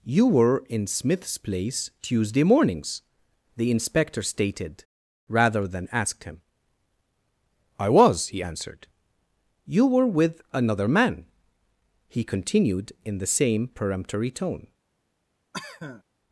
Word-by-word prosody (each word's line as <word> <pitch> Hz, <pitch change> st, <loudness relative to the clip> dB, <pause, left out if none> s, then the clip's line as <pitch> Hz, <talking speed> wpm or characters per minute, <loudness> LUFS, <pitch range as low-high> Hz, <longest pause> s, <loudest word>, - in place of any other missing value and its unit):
"You 225 Hz, +5 st, +3 dB
were 135 Hz, -, +4 dB
in 110 Hz, -3 st, -4 dB
Smith's 170 Hz, -, -2 dB
place 100 Hz, +5 st, -5 dB
Tuesday 115 Hz, +3 st, 0 dB
mornings," 245 Hz, -, +2 dB, 0.5 s
the 120 Hz, 0 st, -1 dB
Inspector 115 Hz, +3 st, 0 dB
stated, 100 Hz, +1 st, -4 dB, 0.4 s
rather 110 Hz, -3 st, +2 dB
than 90 Hz, 0 st, -9 dB
asked -, -, -2 dB
him. -, -, -16 dB, 1.4 s
"I -, -, -2 dB
was," -, -, +6 dB
he 95 Hz, -, -7 dB
answered. 90 Hz, -3 st, -9 dB, 0.8 s
"You 225 Hz, -, +4 dB
were 255 Hz, -1 st, +4 dB
with 165 Hz, -6 st, +1 dB
another 110 Hz, -6 st, -1 dB
man," -, -, +2 dB, 0.8 s
he 115 Hz, -, -4 dB
continued 100 Hz, -, -1 dB
in 105 Hz, -3 st, -7 dB
the 95 Hz, -, -7 dB
same 115 Hz, +4 st, +2 dB
peremptory 105 Hz, 0 st, -5 dB
tone. 125 Hz, -, -7 dB
115 Hz, 110 wpm, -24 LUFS, 100-145 Hz, 1.4 s, was